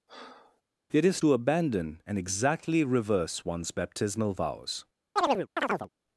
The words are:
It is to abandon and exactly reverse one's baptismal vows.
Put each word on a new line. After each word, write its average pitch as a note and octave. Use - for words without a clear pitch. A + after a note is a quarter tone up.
It D3+
is F#3+
to D3+
abandon A#2+
and G#2
exactly C3
reverse G#2+
one's E2+
baptismal G2+
vows. C#2